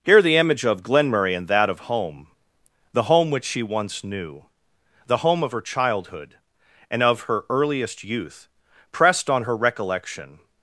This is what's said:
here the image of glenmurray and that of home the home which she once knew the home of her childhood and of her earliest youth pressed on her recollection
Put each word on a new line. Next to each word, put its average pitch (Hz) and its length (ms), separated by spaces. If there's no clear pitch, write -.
here 202 200
the 160 140
image 156 280
of 104 160
glenmurray 110 560
and 90 100
that 101 220
of 90 120
home 78 460
the 120 120
home 165 260
which 139 160
she - 160
once 104 420
knew 87 420
the 120 120
home 165 260
of 131 80
her 117 100
childhood 98 760
and 120 140
of 120 200
her 107 280
earliest 135 520
youth 98 440
pressed 175 360
on 131 140
her 113 140
recollection 92 800